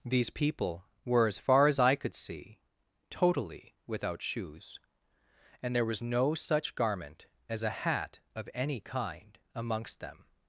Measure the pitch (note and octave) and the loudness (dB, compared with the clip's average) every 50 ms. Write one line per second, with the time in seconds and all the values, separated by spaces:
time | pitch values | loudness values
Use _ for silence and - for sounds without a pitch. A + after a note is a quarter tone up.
0 | _ B2 B2 B2 A#2+ - _ - D3+ D3 - - G#2 F2+ E2+ F2 - _ _ _ | _ 0 0 2 2 0 _ 0 -2 -2 0 0 -2 -2 -2 -6 -10 _ _ _
1 | _ B2 B2 A#2+ A#2 G#2+ F#2+ - - - C3 C3+ C#3+ D3 C#3+ C3+ B2 B2+ C#3 - | _ 0 2 4 4 2 0 -2 4 6 8 8 8 6 6 6 6 6 4 2
2 | - A2+ - - - - F2 D#2 - - G#2+ _ _ _ _ _ _ _ _ _ | -2 -6 -6 -6 -8 -8 -10 -10 -10 -16 -20 _ _ _ _ _ _ _ _ _
3 | _ _ - - F3+ F3 - C#3+ G#2+ E2 D#2 D2 - - _ _ _ - A2 G#2 | _ _ 0 2 4 4 4 2 -2 -4 -8 -12 -16 -20 _ _ _ -6 -4 -2
4 | - F#2 F2 E2+ - - - A#2+ F#2+ D#2 D2 F#2 - - - - _ _ _ _ | -2 -4 -4 -4 -6 -6 -4 -4 -6 -6 -10 -14 -16 -18 -20 -20 _ _ _ _
5 | _ _ _ _ _ _ _ _ _ - - _ - B2 B2 A#2+ A#2 A2+ A2+ - | _ _ _ _ _ _ _ _ _ -20 -16 _ -6 -2 0 0 0 0 -2 -4
6 | A#2+ A#2+ A#2+ A#2+ B2+ C#3+ D#3+ - - - D#3 D3 - - _ - A#2+ A2 G2+ F#2 | -2 -2 0 2 2 2 0 0 0 2 0 0 0 -4 _ 0 0 0 0 -4
7 | D#2 D2 D2+ - - _ _ _ _ - A2+ G#2+ A2 G#2+ G2 - - E3+ D3 G#2 | -6 -12 -14 -18 -20 _ _ _ _ -6 -4 -2 -2 -4 -4 -2 -2 -2 -2 -2
8 | D#2 - - - _ _ _ A2 G#2+ - - A#2+ C3+ D3 C#3+ G#2+ _ - - C3 | -4 -6 -12 -20 _ _ _ -10 -10 -8 -4 -4 -2 -2 -2 -6 _ -6 -4 -4
9 | A2+ F#2 D#2 - - - - - _ _ _ A#2+ A#2 A#2 A2+ A2 A2+ - - _ | -4 -4 -6 -10 -16 -20 -20 -20 _ _ _ -6 -4 -2 -2 -4 -4 -8 -10 _
10 | - C#2+ D2 - - _ _ _ _ | -10 -12 -12 -16 -20 _ _ _ _